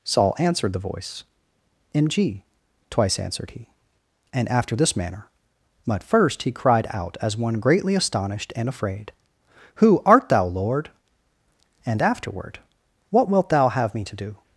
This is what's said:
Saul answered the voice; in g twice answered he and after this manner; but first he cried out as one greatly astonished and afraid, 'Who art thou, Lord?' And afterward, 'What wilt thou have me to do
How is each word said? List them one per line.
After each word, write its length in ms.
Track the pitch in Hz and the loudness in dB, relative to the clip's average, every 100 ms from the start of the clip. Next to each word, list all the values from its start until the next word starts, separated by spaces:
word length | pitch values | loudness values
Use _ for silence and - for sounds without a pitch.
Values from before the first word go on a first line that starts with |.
Saul 320 | - - 98 - | 0 2 2 2
answered 360 | 175 170 107 | -2 0 -4
the 60 | 95 | -4
voice; 440 | 95 - - - - _ _ _ _ _ _ | -8 -10 -12 -16 -20 _ _ _ _ _ _
in 140 | 151 156 | -2 0
g 340 | 202 180 98 _ _ _ _ _ | 0 -2 -4 _ _ _ _ _
twice 300 | - 98 - | 0 0 -2
answered 320 | 95 - - | -6 -10 -12
he 160 | - - _ _ _ _ _ _ | -14 -20 _ _ _ _ _ _
and 140 | 131 113 | -4 0
after 260 | 123 - | 0 0
this 200 | 113 160 | 0 0
manner; 320 | - 87 95 - _ _ _ _ _ - | 0 -6 -8 -16 _ _ _ _ _ -4
but 160 | 101 | -4
first 400 | - 226 165 - | 2 2 2 0
he 80 | 139 | -6
cried 360 | - 135 117 - | 0 2 4 0
out 260 | 104 85 - | -8 -8 -6
as 160 | 113 104 | -4 -2
one 220 | 117 113 | -4 0
greatly 360 | 117 185 190 | 2 2 0
astonished 580 | 196 - 107 98 101 - | -2 -2 -2 -4 -6 -8
and 140 | - 117 | -6 -6
afraid, 420 | - 104 98 104 _ _ _ _ _ - | -4 -6 -6 -14 _ _ _ _ _ -20
'Who 260 | - 220 185 | 2 4 6
art 240 | - 247 - | 6 6 6
thou, 160 | 113 | 0
Lord?' 440 | 90 92 101 139 151 _ _ _ _ _ _ _ _ _ | 2 -2 -2 -4 -6 _ _ _ _ _ _ _ _ _
And 160 | - 110 | -4 0
afterward, 580 | 180 247 - 95 - - _ _ _ _ _ | 0 0 -8 -10 -14 -18 _ _ _ _ _
'What 200 | 220 196 | 2 4
wilt 200 | 196 175 | 2 4
thou 200 | 151 131 | 2 4
have 280 | 131 117 | 2 -2
me 100 | 113 | -4
to 120 | 101 101 | -10 -10
do 220 | 101 101 _ | -10 -12 _